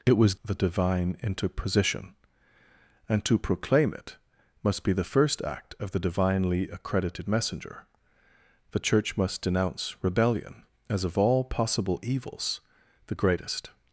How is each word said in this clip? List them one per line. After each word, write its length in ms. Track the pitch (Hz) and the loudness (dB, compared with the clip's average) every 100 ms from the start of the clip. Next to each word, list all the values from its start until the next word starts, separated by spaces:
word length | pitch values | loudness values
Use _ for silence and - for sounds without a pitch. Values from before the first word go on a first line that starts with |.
It 120 | - 110 | 4 6
was 180 | 107 95 | 6 4
the 100 | - | -6
divine 640 | 98 92 87 92 92 87 87 | 0 0 2 2 2 0 -2
interposition: 920 | 113 95 95 - - 104 95 - - - _ _ _ _ _ _ _ _ - | -6 -2 -4 -4 0 0 0 -4 -12 -20 _ _ _ _ _ _ _ _ 0
and 160 | 107 - | 0 4
to 120 | 113 | 2
proclaim 540 | - - - 139 135 | 2 -2 2 2 2
it 240 | - - - _ _ _ _ | -4 -14 -20 _ _ _ _
must 200 | 104 - | -2 0
be 100 | - | 0
the 100 | 95 | 0
first 380 | 87 135 147 - | 0 2 2 0
act 340 | - - _ - | -6 -8 _ -10
of 120 | 101 | -6
the 80 | 95 | -2
divinely 720 | 87 87 95 95 92 90 92 | -2 0 0 2 0 0 -4
accredited 580 | 90 - 98 90 - 92 | -8 -4 -2 -2 -6 -2
messenger. 600 | 110 - 80 - - _ _ _ _ _ _ _ _ _ | -2 -2 -8 -12 -16 _ _ _ _ _ _ _ _ _
The 80 | 107 | -6
Church 380 | - 107 - - | 2 2 2 -2
must 260 | 92 - | -2 -2
denounce 540 | 92 92 92 - - - | 0 0 0 -4 -12 -4
rebellion 640 | 95 95 117 110 - - _ _ - | -2 2 2 0 -6 -18 _ _ -4
as 140 | 101 | -2
of 160 | 90 90 | 0 2
all 240 | 107 131 | 4 2
possible 560 | 127 - 113 - 95 90 | 0 -2 -2 -2 -2 -2
evils 560 | 113 131 - - - - _ _ _ _ - | -2 -4 -6 -8 -8 -8 _ _ _ _ -10
the 100 | 101 | 0
greatest. 540 | 98 87 - - - _ _ | 2 2 -2 -10 -12 _ _